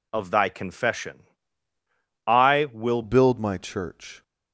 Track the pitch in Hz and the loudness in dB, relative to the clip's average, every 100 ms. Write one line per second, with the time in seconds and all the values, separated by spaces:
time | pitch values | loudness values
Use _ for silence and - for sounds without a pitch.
0 | _ 110 90 104 98 - 95 - 120 - | _ -8 0 0 0 -4 -12 -4 -4 -4
1 | - 65 _ _ _ _ _ _ _ _ | -12 -16 _ _ _ _ _ _ _ _
2 | _ _ - 120 131 143 151 113 117 120 | _ _ 2 4 4 2 -2 -6 -4 -4
3 | 107 123 127 120 104 92 - 104 85 - | 2 4 4 2 -4 -6 -8 -8 -8 -12
4 | - - _ _ _ | -20 -20 _ _ _